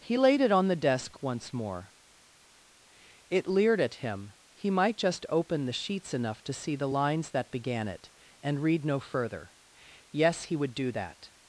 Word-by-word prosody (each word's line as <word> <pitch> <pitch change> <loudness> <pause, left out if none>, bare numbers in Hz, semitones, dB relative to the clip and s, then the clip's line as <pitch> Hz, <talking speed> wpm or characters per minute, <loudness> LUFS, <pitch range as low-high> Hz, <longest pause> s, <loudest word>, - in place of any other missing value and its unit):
He 235 - 0
laid 265 +2 +7
it 255 - +5
on 190 -1 +6
the 185 - +3
desk 130 -7 0
once 125 -4 -5
more. 100 -6 -7 1.4
It 185 +1 +1
leered 205 +5 +5
at - - +1
him. 105 -5 -7 0.2
He 200 - -3
might 195 +4 +3
just 185 -5 0
open 165 -2 0
the 125 - -2
sheets 195 +9 -4
enough 120 -6 -3
to 140 - -4
see 150 +3 -4
the 140 -1 -2
lines 145 +3 0
that 130 -3 -2
began 120 -4 -3
it, 90 - -12 0.3
and 145 +1 -2
read 160 -1 +2
no 140 -3 0
further. 125 -4 -5 0.6
Yes, 165 +3 +3
he 175 - -2
would 145 -5 -2
do 125 0 -2
that. 100 -8 -8
145 Hz, 185 wpm, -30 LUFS, 125-180 Hz, 1.4 s, laid